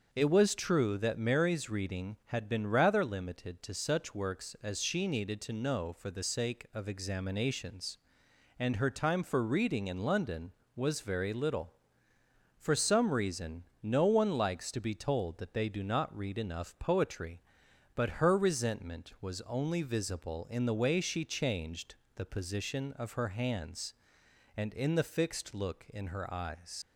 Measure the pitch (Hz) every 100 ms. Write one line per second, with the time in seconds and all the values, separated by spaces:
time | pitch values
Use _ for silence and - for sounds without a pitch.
0 | _ - 147 185 208 - - 170 113 101
1 | 113 110 113 135 170 165 - 104 95 92
2 | 92 107 _ 120 104 113 104 117 175 208
3 | 151 98 90 87 - 87 - 95 - 160
4 | - 104 95 92 - - 107 101 - 170
5 | 196 127 101 107 - 110 131 123 85 87
6 | 101 95 90 - 120 117 - 113 101 98
7 | 95 95 95 98 131 127 90 95 - -
8 | _ _ _ _ _ - 123 113 135 -
9 | 151 180 170 139 113 151 240 135 98 90
10 | 113 208 127 82 87 _ _ - 135 151
11 | 104 92 98 113 147 113 85 _ _ _
12 | _ _ _ _ _ _ - 143 - 214
13 | 240 127 98 87 82 82 - _ 107 127
14 | 180 220 214 143 101 90 - 123 110 104
15 | - 135 87 80 95 113 110 101 98 120
16 | 156 107 98 101 104 85 85 - - 185
17 | 160 - 82 85 _ _ _ _ _ -
18 | 120 - 165 196 190 139 117 107 87 85
19 | - - 95 90 - 120 147 175 139 113
20 | 92 87 87 80 85 120 123 110 123 175
21 | - 165 160 - 143 95 80 85 - -
22 | _ - 98 104 87 101 - 135 139 -
23 | 117 - 117 98 127 107 73 - - _
24 | _ _ _ _ _ - 107 - 143 165
25 | 156 - 165 - - 101 98 - - 104
26 | 95 95 85 90 85 78 87 - -